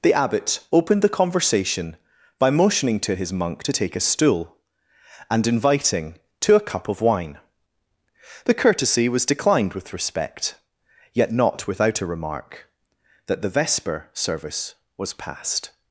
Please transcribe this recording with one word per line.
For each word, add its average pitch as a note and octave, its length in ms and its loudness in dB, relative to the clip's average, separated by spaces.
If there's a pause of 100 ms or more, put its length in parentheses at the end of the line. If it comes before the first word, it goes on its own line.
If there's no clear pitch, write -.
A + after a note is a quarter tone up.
The E3+ 100 6
Abbot B2+ 480 0 (100)
opened E3+ 300 4
the G3+ 80 4
conversation G#2 880 0 (420)
by C3 100 4
motioning D3 520 2
to G2+ 140 -2
his F2+ 160 -6
monk F2 320 -4
to C#3 100 -2
take F#2+ 240 -2
a F#2+ 60 -4
stool, F#2+ 560 0 (760)
and A2+ 160 2
inviting A2+ 720 0 (220)
to G#3 140 6
a G#3 60 6
cup - 260 -6
of G#2 140 -4
wine. F2+ 380 0 (1040)
The B3 80 4
courtesy C#3 560 2
was A#2+ 160 0
declined A#2+ 480 2
with - 200 -10
respect, - 640 -6 (580)
yet A#2+ 180 2
not A#2+ 360 0
without G#2+ 340 0
a G2 40 -4
remark, D#2+ 640 -10 (560)
that - 160 -2
the G2+ 80 -4
vesper F2 640 -2
service - 600 -8 (220)
was F#2+ 160 -8
past. - 580 -10 (200)